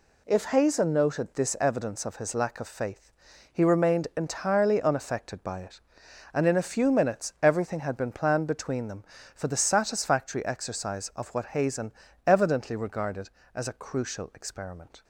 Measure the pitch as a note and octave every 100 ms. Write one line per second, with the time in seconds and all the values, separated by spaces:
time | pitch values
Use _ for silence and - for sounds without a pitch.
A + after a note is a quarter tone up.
0 | _ _ - G#3 - C4 D4 - F3 D3+
1 | D3 D3 B2 - C3 - C#3 A#2+ A2+ G2+
2 | A#2 - G#2+ A#2+ A#2+ - A#2 - G#2+ F#2+
3 | _ _ - - _ - E3+ E3+ E3+ E3+
4 | E3 - E3 - F#3+ G3+ G#3 G#3 D#3 C#3+
5 | - A#2 - F#2+ G2 F#2 F#2 - _ _
6 | - - - - E3 F3+ F3 A#3 C4 B3+
7 | C#3 A2 - _ D3+ E3 F3 E3+ C#3+ A#2+
8 | B2 - D#3 D#3 D#3 D3 - B2+ A2+ G2
9 | - - - - C#3 C#3 - G3 G#3+ -
10 | - C3+ - B2+ - B2 - A2 G#2+ G2
11 | - - A2+ B2 - D3 C#3 C3 A2 _
12 | - _ - G3 G3 C3 - A2+ A2 A2
13 | G#2 F#2+ F#2+ _ _ - B2 - - C3+
14 | A#2+ - F2+ - - - F#2+ F2 E2 -